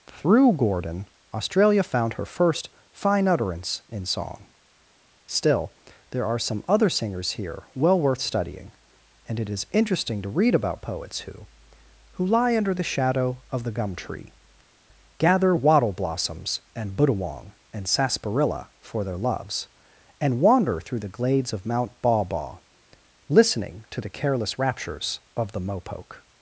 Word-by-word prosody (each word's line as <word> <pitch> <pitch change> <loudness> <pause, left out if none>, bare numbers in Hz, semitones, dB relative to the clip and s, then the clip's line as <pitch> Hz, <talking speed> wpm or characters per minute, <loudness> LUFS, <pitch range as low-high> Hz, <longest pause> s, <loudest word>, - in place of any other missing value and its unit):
Through 235 - +6
Gordon 95 - -2 0.3
Australia 200 - +4
found 120 -10 -1
her - - -6
first 170 -2 +1 0.2
fine 200 -1 +2
utterance 95 - -1
in 100 -5 -8
song. 95 - -4 0.8
Still, - - +1 0.4
there 125 -3 -3
are 115 +2 -1
some 110 -3 -2
other 210 +2 +5
singers 95 - -2
here - - -8
well 165 +8 +4
worth 135 -5 +1
studying, - - -4 0.5
and 115 0 -5
it 110 -3 -4
is 105 0 -3
interesting 185 - +1
to 100 - -7
read 215 - +3
about - - -1
poets - - -7
who - - -15 0.7
who 180 - -1
lie 230 +3 +3
under 200 -3 +1
the 180 0 -3
shadow 130 -3 0
of 130 -2 -3
the 120 - -4
gum 105 -4 -4
tree, - - -11 0.8
gather 185 +2 +5
wattle 150 - +5
blossoms 90 -3 -3 0.2
and 100 -4 -7
buddawong 100 - 0 0.2
and 100 -4 -7
sarsaparilla - - +1
for 110 - -5
their 95 -3 -6
loves, 125 +4 -3 0.5
and 130 -4 +1
wander 225 - +5
through 120 -3 -6
the 105 - -8
glades 125 +5 0
of 105 -3 -7
Mount 120 +1 -3
Baw 115 -4 +3
baw 90 - -6 0.7
listening 225 - +4
to - - -6
the 105 - -8
careless 125 -1 -2
raptures 130 -1 -2 0.2
of 115 -4 -2
the 105 - -6
mopoke. 95 -1 -9
125 Hz, 150 wpm, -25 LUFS, -, 0.8 s, Through